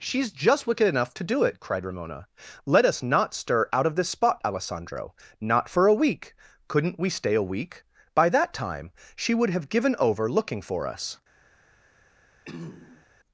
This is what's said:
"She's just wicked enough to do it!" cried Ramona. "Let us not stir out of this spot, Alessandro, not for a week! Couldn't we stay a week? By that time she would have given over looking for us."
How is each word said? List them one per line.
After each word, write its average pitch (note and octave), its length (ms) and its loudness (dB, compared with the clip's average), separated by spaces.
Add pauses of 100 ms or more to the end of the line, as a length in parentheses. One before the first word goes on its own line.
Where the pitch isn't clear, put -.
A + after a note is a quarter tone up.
"She's B3 280 -2
just A#3+ 340 2
wicked A3+ 220 2
enough C3 260 2
to - 100 -8
do A3 220 2
it!" G#2+ 160 2
cried F#2 240 -4
Ramona. E2+ 460 -8 (360)
"Let F#3 200 6
us F#3+ 180 0
not D3 300 0
stir A#2 400 0
out C3 120 2
of D#3 120 0
this F3+ 120 -2
spot, - 380 0
Alessandro, - 720 -6 (260)
not A2+ 260 2
for F3+ 200 4
a G#3+ 80 6
week! B3 400 -2 (320)
Couldn't D#3 320 -2
we F#3 100 -2
stay G#2+ 240 -2
a G#2+ 80 2
week? G2 400 -6 (320)
By D#3+ 140 6
that C4+ 260 0
time E2+ 380 -8 (240)
she - 180 -2
would A#3 180 2
have E3 180 -4
given A#3+ 280 2
over A2 320 2
looking B2+ 320 -2
for F2 240 -4
us." - 340 -8 (2250)